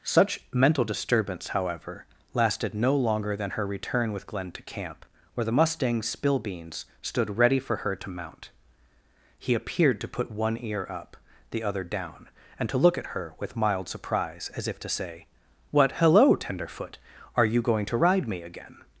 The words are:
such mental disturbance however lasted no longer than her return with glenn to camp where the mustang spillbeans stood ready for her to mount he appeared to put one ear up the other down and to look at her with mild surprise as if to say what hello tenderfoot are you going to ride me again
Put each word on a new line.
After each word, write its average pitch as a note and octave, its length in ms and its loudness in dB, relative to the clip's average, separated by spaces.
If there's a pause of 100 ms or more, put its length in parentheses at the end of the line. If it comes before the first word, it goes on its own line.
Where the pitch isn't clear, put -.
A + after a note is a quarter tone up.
such - 480 2
mental C3 320 4
disturbance G#2 640 0
however F2 560 -4 (280)
lasted A2+ 400 0
no A#2 220 2
longer G#2+ 420 0
than G2+ 140 -4
her G#2 160 -2
return A2 440 -2
with G2+ 140 -6
glenn F#2 280 -6
to - 100 -14
camp F2 420 -10 (300)
where A#2 100 -2
the A2 60 0
mustang B2+ 500 2
spillbeans G2+ 840 -4 (180)
stood G#2 340 -2
ready B2 220 4
for A#2 180 -2
her G2 180 -4
to - 140 -10
mount F2 400 -12 (880)
he - 160 -2
appeared B2 480 2
to A2 60 -4
put - 240 -4
one A2 260 -2
ear G#2 320 -4
up F2 280 -10 (340)
the A2+ 120 -4
other G2 200 -2
down F2 460 -8 (280)
and A#2 120 -2
to C3 100 0
look E3+ 180 6
at A#2+ 100 -8
her E2 300 -8
with - 180 -6
mild G2+ 320 0
surprise F2+ 680 -4
as G#2 120 -4
if G#2+ 120 -6
to - 100 -8
say E2+ 380 -8 (420)
what - 240 2
hello F#3 420 6
tenderfoot - 600 -8 (380)
are A#2+ 100 6
you A2+ 160 2
going A2 240 2
to A#2 120 -2
ride F3 300 2
me F#2 140 -6
again - 380 -14 (220)